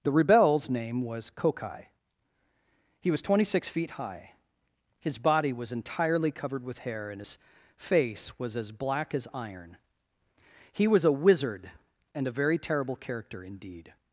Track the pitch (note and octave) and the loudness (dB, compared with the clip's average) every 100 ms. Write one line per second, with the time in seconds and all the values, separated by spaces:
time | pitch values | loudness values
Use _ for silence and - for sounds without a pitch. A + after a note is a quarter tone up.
0 | D3 D3 D#3 A3+ F3 D3 C#3 B2 A2+ B2 | 2 2 6 8 8 4 0 -4 -2 -4
1 | A#2 A2+ - - E3 - G#2+ - - _ | -4 -8 -10 -2 -2 -2 -10 -12 -16 _
2 | _ _ _ _ _ _ _ _ _ _ | _ _ _ _ _ _ _ _ _ _
3 | F#3 D3+ - G3+ G#3 F3+ - E3+ E3 - | 0 0 2 2 4 0 -2 -6 -6 -8
4 | A#2 F2+ - _ _ _ _ _ _ _ | -10 -10 -16 _ _ _ _ _ _ _
5 | D#3+ C#3 D#3+ D#3 D3 A#2+ A#2 A#2+ - - | -8 0 2 2 0 -4 -6 -6 -6 -2
6 | E3 E3 D#3 - C#3 C3+ B2 B2 B2+ A2 | 2 2 0 -2 -8 -6 -8 -8 -8 -8
7 | G#2 G2+ G#2 - _ _ _ _ - F3+ | -8 -10 -12 -14 _ _ _ _ 2 4
8 | B2 G#2+ - - B2 A2+ G#2+ G#2+ C3+ C#3 | 4 -4 -12 -8 -6 -4 -8 -6 -4 -2
9 | D#3 C#3 - C3 A2 F#2 E2+ F2 _ _ | -2 -4 -4 -10 -10 -12 -16 -20 _ _
10 | _ _ _ _ _ - - - G#3+ G#3 | _ _ _ _ _ -20 -14 0 4 6
11 | D#3+ C#3 F3 E3+ C3 G2 F2+ - _ _ | 6 6 6 6 2 -6 -14 -20 _ _
12 | _ D3+ C3 A#2+ D3 E3 - D3 C3 B2 | _ -6 -4 0 0 0 0 -2 -2 -6
13 | - A#2+ G#2+ G2 F#2 G2 G2 E2+ D#2+ _ | -6 -8 -8 -12 -12 -12 -12 -14 -18 _
14 | _ | _